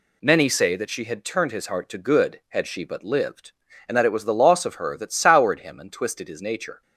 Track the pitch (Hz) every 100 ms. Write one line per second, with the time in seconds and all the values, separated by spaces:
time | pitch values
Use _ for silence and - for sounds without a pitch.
0 | _ _ 127 165 139 - 92 92 104 -
1 | 110 113 - 185 160 107 - 92 - 101
2 | 98 143 - - _ 104 87 - 82 82
3 | 92 135 - - - _ _ - - 117
4 | 117 104 101 110 143 175 113 - 78 71
5 | 107 - 175 165 113 87 87 64 95 -
6 | - - - 78 101 113 - - _